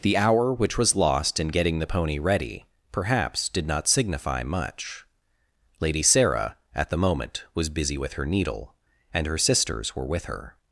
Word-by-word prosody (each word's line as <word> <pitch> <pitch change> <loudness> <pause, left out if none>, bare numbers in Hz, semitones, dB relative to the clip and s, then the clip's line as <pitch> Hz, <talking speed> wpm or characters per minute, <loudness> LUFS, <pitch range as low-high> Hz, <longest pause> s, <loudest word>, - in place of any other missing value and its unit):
The 100 -1 +2
hour 115 +4 +4
which 110 -3 -1
was 115 -4 +5
lost 75 -3 +2
in 80 - -2
getting 85 0 0
the 80 - -3
pony 80 -4 -2
ready, 75 - -2 0.3
perhaps, - - -1
did - - -4
not 75 -1 -3
signify 80 - +2
much. - - -7 0.7
Lady 80 -1 -1
Sarah, - - +5 0.2
at - - -3
the 90 - -2
moment, 85 -8 -1
was 80 -2 -2
busy 75 -2 -3
with 70 - -6
her 70 - -5
needle, 95 +1 -3 0.4
and 80 - -1
her 80 +1 -4
sisters - - +2
were 65 - -6
with 85 +5 -4
her. - - -11
80 Hz, 175 wpm, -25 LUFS, 75-95 Hz, 0.7 s, was